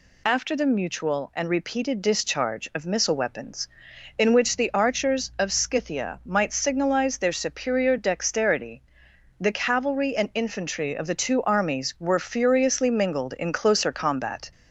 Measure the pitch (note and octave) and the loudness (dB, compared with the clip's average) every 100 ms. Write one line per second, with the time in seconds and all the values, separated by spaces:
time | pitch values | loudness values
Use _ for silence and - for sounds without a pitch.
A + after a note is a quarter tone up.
0 | _ _ A3 B3+ - D4 D4 G#3+ F3+ - | _ _ 0 0 0 0 2 2 0 -2
1 | D#3 C#3+ C3+ - E3+ F3 - A#3 B3 A3+ | 0 0 -2 -6 0 0 0 -6 -2 0
2 | G#3 G#3+ - D3 A#2+ A2 - D#3+ E3 G#3+ | 0 0 0 0 0 -2 -8 -8 -2 0
3 | G3+ D3 B2 - - - - - - - | 0 0 -2 -4 -12 -10 -12 -12 -20 -20
4 | - - A3 A#3+ A#3 - A#3 G3 A3+ B3+ | -12 0 4 6 4 0 0 2 2 2
5 | C4+ C4+ B3+ - G3 - - B3+ - C#3+ | 0 0 -4 -4 -2 -2 0 -2 -2 -6
6 | G#2 - - F#3+ G#3 - C#4+ C4+ C#4 C4+ | -6 -8 -2 0 0 0 -2 0 2 2
7 | C4+ B3+ F3+ E3+ D#3+ - B3+ B3+ C4 B3+ | 0 0 -2 -2 -6 -6 -2 2 2 2
8 | G3+ F3+ - A3 A3 D3 A#2 A2+ _ _ | 0 -2 -2 0 2 0 -2 -14 _ _
9 | - _ - _ G3 G#3 - B3 C#4 C4+ | -20 _ -20 _ -2 0 0 0 2 0
10 | C#4 A#3+ G3+ A3+ A3+ - E3 - C#3+ C#3+ | 0 0 -2 -2 -4 -4 -6 -4 -4 -4
11 | D#3+ F3 - B3+ - G#3 F3+ C3+ C3 - | -4 -4 0 0 2 2 2 -2 -4 -4
12 | E3+ F#3 - A#3+ B3 C4 C4 - B3+ A3+ | 0 0 0 0 4 4 2 2 2 2
13 | F#3+ D3 B2+ - E3+ D#3 G#3+ G#3 D#3+ - | 0 0 -4 -4 -4 2 2 4 0 0
14 | D#3 C#3 A#2 - - _ _ | 0 0 -2 -6 -12 _ _